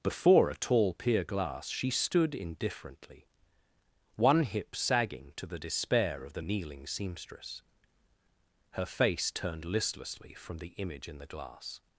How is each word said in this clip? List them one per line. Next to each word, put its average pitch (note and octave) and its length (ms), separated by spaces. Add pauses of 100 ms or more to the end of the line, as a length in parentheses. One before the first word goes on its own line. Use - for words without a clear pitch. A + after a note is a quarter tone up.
Before B2+ 460
a D2 80
tall G#2+ 380
pier A2 280
glass D#2+ 460
she - 220
stood D#3+ 420
indifferently, E2 920 (880)
one C#3 260
hip G#2+ 340
sagging A2 600
to - 100
the E2+ 140
despair E2 640
of D2 100
the E2+ 80
kneeling D#2 480
seamstress, - 760 (1080)
her F#2 140
face - 440
turned E2 360
listlessly - 680
from - 260
the F2 180
image E2+ 320
in D2+ 80
the C#2 80
glass. C#2 560 (160)